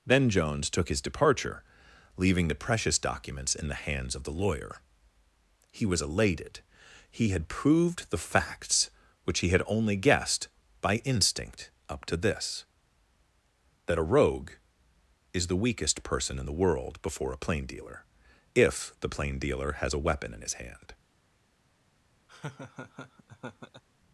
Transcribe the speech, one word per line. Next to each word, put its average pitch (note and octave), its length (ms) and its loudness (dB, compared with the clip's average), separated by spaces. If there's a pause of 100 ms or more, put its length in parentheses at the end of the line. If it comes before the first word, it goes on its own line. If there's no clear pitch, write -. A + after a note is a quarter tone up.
Then C3 240 6
Jones D2+ 400 2
took - 200 0
his C#2+ 120 0
departure, - 600 0 (540)
leaving F#2 300 4
the D2 80 0
precious - 420 0
documents C2+ 560 -4
in - 140 -4
the C#2 80 -4
hands C2+ 400 -6
of C2+ 80 -10
the D2 80 -6
lawyer. D#2 460 -2 (960)
He - 140 -2
was F2+ 160 2
elated. E2 600 0 (480)
He A2+ 200 0
had F2 180 0
proved E3+ 640 2
the - 80 0
facts - 720 0 (340)
which - 160 -2
he F#2 100 2
had F2+ 180 6
only G#2+ 280 2
guessed G2 520 2 (340)
by A2+ 240 0
instinct - 680 0 (160)
up D2 180 -10
to E2 120 0
this, - 480 -2 (1200)
that E2+ 140 2
a E2 40 2
rogue D#2+ 480 2 (840)
is F2+ 140 -2
the F2+ 80 0
weakest G2 460 0
person - 380 -4
in C2 80 -6
the C#2+ 80 -6
world D#2+ 480 0
before C2 320 -4
a B1+ 40 -10
plain D2 280 -2
dealer, A1 400 -14 (500)
if - 460 4
the - 80 -4
plain C#2 280 -4
dealer C#2 360 -4
has - 200 -4
a D2 60 -2
weapon D2 340 -2
in A1 80 -16
his - 140 -8
hand. - 380 -16 (3250)